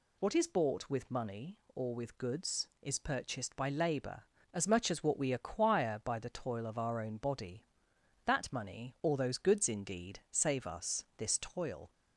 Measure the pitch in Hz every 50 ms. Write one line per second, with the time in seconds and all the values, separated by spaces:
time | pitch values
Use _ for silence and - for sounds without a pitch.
0 | _ _ _ _ 185 208 - 330 330 - _ 185 160 139 - 90 - - 139 127
1 | - - 123 123 117 104 98 104 123 170 208 _ _ _ _ - 131 123 120 120
2 | 117 110 - _ 127 123 123 170 - - - - - - _ _ - 143 135 -
3 | _ - 143 123 - - - 131 123 - - - 135 139 139 147 170 170 156 135
4 | - 98 90 - - _ _ _ _ _ - 175 - 190 220 233 - - 127 -
5 | - 151 - - 139 131 127 117 - - - - 214 226 214 180 131 113 107 104
6 | _ - 120 113 107 123 _ - - 131 120 117 113 113 107 120 113 117 117 113
7 | 110 110 107 107 - 139 139 - 110 87 90 110 _ _ _ _ _ _ _ _
8 | _ _ _ _ _ - 262 - - - - 127 104 95 95 107 117 127 - _
9 | - 165 147 131 131 127 131 - - 185 214 208 - - - 101 101 - 95 87
10 | 87 95 - - _ _ - - - 160 139 131 - 87 82 90 - - - -
11 | - _ _ - 113 - - - - - - 180 175 135 92 71 85 - _ _
12 | _ _ _